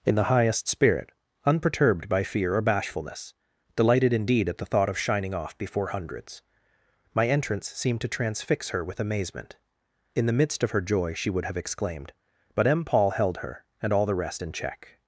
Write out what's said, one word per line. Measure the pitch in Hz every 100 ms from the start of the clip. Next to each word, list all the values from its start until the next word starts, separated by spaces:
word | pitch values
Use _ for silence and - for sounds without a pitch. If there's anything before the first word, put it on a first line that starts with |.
In | -
the | 107 101
highest | 127 117 - -
spirit, | - 131 76 - _ _ _
unperturbed | - 160 165 - 135 87 -
by | 95
fear | 98 110 90
or | 101
bashfulness, | 110 101 - 85 73 - - _ _ _ _
delighted | - 113 123 127
indeed | 117 104 123 87
at | 82
the |
thought | 104 107 98
of | 95
shining | - 104 95
off | 92 78 -
before | 98 101 95
hundreds, | 98 82 60 - - _ _ _ _ _ _ _
my | - 117
entrance | 143 - 101 -
seemed | - 131 117
to | 120
transfix | - 113 107 - 151 -
her | 92
with | 85 -
amazement | 107 107 90 60 53 - _ _ _ _ _
in | -
the | 117
midst | 117 151 -
of | 117
her | 107
joy. | 87 101 85
She | 85 110
would | 90
have | 87 90
exclaimed, | - - 98 78 67 _ _ _ _
but | -
M. | 110 156
Paul | 160 117 98
held | - 98 87
her | 62 - _ _
and | 110
all | 101 104
the |
rest | 92 80 -
in | 87
check. | - 69 - - _